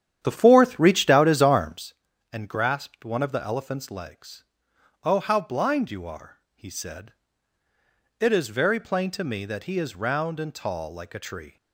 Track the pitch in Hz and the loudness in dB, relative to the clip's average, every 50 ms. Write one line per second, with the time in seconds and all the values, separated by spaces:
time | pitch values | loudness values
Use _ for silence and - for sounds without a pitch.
0 | _ _ _ _ _ 131 - - - 233 254 254 240 240 - - 156 185 196 - | _ _ _ _ _ -6 -2 6 8 10 10 10 8 4 2 4 4 6 6 4
1 | - - 135 143 151 160 156 131 139 139 143 107 80 80 82 - - - _ _ | 4 6 6 6 6 4 4 6 6 6 6 4 0 -4 -12 -16 -18 -20 _ _
2 | _ _ _ _ _ _ - 113 107 98 - 107 113 123 139 139 - - - _ | _ _ _ _ _ _ -12 -12 -10 -8 -4 -2 -2 -2 -2 -4 -8 -18 -20 _
3 | - 113 113 123 143 143 127 127 - 104 113 135 - - 135 135 - - 104 92 | -10 -8 -4 -4 -4 -4 -4 -6 -6 -4 -6 -6 -6 -8 -10 -10 -10 -12 -12 -12
4 | 85 78 - _ - - - - _ _ _ _ _ _ _ _ _ _ _ _ | -12 -14 -18 _ -20 -20 -20 -20 _ _ _ _ _ _ _ _ _ _ _ _
5 | _ 151 190 196 - - 208 214 185 - 123 131 180 254 294 294 233 123 107 95 | _ -2 -2 -2 0 0 -2 -2 -2 -4 -4 -2 -2 0 0 -2 -2 -4 -6 -10
6 | 85 85 78 78 - - _ _ _ _ _ _ - 98 - - - 90 80 87 | -10 -12 -12 -14 -16 -20 _ _ _ _ _ _ -18 -14 -12 -12 -12 -12 -14 -14
7 | 98 127 _ _ _ _ _ _ _ _ _ _ _ _ _ _ _ _ _ _ | -18 -20 _ _ _ _ _ _ _ _ _ _ _ _ _ _ _ _ _ _
8 | _ _ _ _ 214 240 226 180 143 107 104 120 151 190 226 226 - - 196 185 | _ _ _ _ 0 0 2 0 -2 -2 -2 0 0 0 0 -2 -4 -4 -4 -2
9 | 185 185 - - 185 135 113 98 101 98 107 101 - - 190 185 165 127 92 87 | -2 -4 -6 -6 -6 -6 -6 -6 -6 -8 -8 -8 -8 -6 -6 -6 -6 -6 -8 -6
10 | 107 120 135 151 160 165 160 151 156 156 - - - 110 92 82 80 78 82 85 | -4 -4 -2 -2 -4 -6 -6 -8 -10 -10 -12 -8 -6 -6 -6 -6 -8 -10 -12 -14
11 | 87 - - 107 - - 98 90 78 73 _ _ _ _ | -14 -12 -12 -14 -12 -10 -12 -12 -14 -16 _ _ _ _